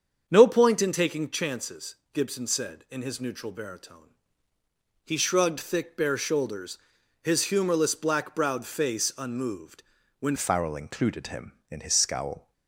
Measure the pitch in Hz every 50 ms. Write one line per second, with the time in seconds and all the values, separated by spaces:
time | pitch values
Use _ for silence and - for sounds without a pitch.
0 | _ _ _ _ _ _ 160 196 247 233 - 233 240 233 220 - 196 190 160 170
1 | 175 156 - 156 156 127 - - 175 151 131 113 - - 90 78 - - - _
2 | _ _ _ 147 139 117 - 127 120 113 - - 120 92 82 - - _ 135 131
3 | 123 135 117 113 127 123 107 - - 110 95 113 107 98 92 85 - - 87 82
4 | 78 80 _ _ _ _ _ _ _ _ _ _ _ _ _ _ _ _ _ _
5 | _ - 160 147 - - 180 185 180 170 156 131 - - - 170 - - _ -
6 | 156 147 139 127 - - 160 147 135 110 107 98 90 87 - - _ _ _ _
7 | _ _ _ _ _ 156 170 151 - - 196 196 190 180 170 160 156 - - -
8 | 156 156 156 151 147 - - 165 151 143 131 123 113 - - - 151 131 113 107
9 | - - - - 135 123 120 123 131 123 104 85 80 78 - - _ _ _ _
10 | _ _ _ _ 131 143 143 127 - - 92 90 85 80 76 71 76 80 - -
11 | 127 110 - 80 - - - 62 64 - _ _ _ _ 76 76 - 85 - -
12 | - - - 67 69 71 - - _ _ _ _ _